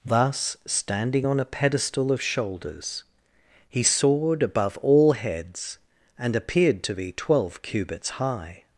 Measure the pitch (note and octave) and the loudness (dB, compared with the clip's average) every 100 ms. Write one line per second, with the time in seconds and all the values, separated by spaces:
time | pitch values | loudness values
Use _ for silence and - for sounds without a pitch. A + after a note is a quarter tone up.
0 | - A2+ C3+ C#3 - - - - - G2+ | 2 2 4 0 -8 -8 -6 -6 -2 -2
1 | A#2 C3+ C3+ C#3 B2+ - C#3+ C#3 - - | 0 0 0 -2 -2 -2 0 0 -2 -2
2 | C3 C3 - - G#2 F#2 D#2 D#2 - - | 0 0 -2 -4 -4 -6 -10 -10 -12 -12
3 | _ _ _ _ _ _ _ B2+ A#2 - | _ _ _ _ _ _ _ 0 0 4
4 | C#3 C#3+ D#3+ D#3+ A#2 A2+ G2+ - - C#3+ | 2 4 0 0 0 0 -2 -2 6 8
5 | D3+ B2 A#2 E2 E2+ F2+ - - _ _ | 8 4 -2 -6 -8 -12 -14 -14 _ _
6 | _ - B2 A2+ - F3 F3 G2 - F#2+ | _ -4 -2 -2 0 2 4 2 -4 -6
7 | F#2 - - D3 F2+ - - A2 F#2 E2 | -8 -8 2 2 2 -8 -6 -4 -4 -6
8 | - - C3+ A#2 E2 F#2 _ | -8 -4 -4 -4 -10 -16 _